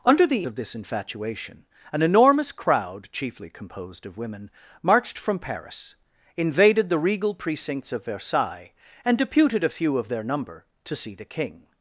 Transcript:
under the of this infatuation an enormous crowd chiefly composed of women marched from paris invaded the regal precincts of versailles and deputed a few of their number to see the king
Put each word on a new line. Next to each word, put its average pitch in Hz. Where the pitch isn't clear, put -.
under 311
the 226
of 117
this 117
infatuation 107
an 151
enormous 247
crowd 101
chiefly 110
composed 92
of 95
women 104
marched 220
from 196
paris -
invaded 180
the 170
regal 202
precincts 147
of 113
versailles 98
and 240
deputed 233
a 160
few 151
of 104
their 113
number 113
to 147
see 104
the 101
king 85